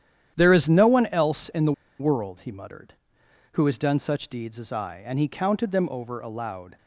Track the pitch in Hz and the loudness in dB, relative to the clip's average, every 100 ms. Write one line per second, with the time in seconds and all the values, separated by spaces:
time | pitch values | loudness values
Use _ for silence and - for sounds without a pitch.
0 | _ _ _ - 175 180 143 165 226 254 | _ _ _ 4 6 6 6 6 6 6
1 | 226 170 156 147 - 165 156 143 _ - | 2 0 0 -2 -6 -2 0 -2 _ -4
2 | 147 135 98 90 - 98 98 95 - _ | 0 0 -4 -10 -14 -12 -16 -18 -20 _
3 | _ _ _ _ _ - 143 127 147 143 | _ _ _ _ _ 0 0 0 0 0
4 | - 143 - 123 113 110 113 117 95 85 | -2 -6 -6 -10 -10 -12 -8 -8 -8 -12
5 | 107 139 147 - 190 208 220 190 175 127 | -6 -2 -4 -2 -2 -2 -2 -2 -2 -6
6 | 117 120 117 110 113 95 90 - | -8 -10 -10 -10 -8 -10 -16 -20